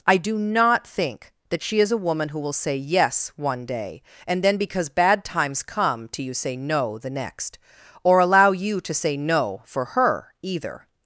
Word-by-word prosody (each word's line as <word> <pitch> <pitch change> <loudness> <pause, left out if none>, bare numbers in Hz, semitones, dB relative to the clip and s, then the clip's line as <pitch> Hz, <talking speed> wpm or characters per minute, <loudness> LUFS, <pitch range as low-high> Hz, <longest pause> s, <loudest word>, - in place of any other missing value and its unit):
I 190 - +7
do 215 +5 -3
not 230 +3 +3
think - - -5 0.2
that - - -3
she 215 -1 -1
is 210 +1 +4
a 235 - +2
woman 160 -6 -2
who 155 +1 -7
will 145 -1 -5
say 145 0 -2
'yes' 140 +7 +1
one 135 -4 -4
day, 120 -2 -7 0.2
and 180 +1 -2
then 200 +1 +4
because 190 -5 -3
bad 185 +7 +4
times 145 -5 -2
come 120 - -2
to 140 - -7
you 130 -1 -7
say 125 0 -3
'no' 135 -5 -2
the 130 +4 -9
next, 130 -4 -7 0.4
or 185 0 +7
allow 195 +2 +8
you 195 +1 -3
to 160 - -6
say 145 -1 -1
'no' 145 -10 0
for 130 -2 -4
her, 255 - +1
either. 180 -3 -7
165 Hz, 195 wpm, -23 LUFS, 140-195 Hz, 0.4 s, allow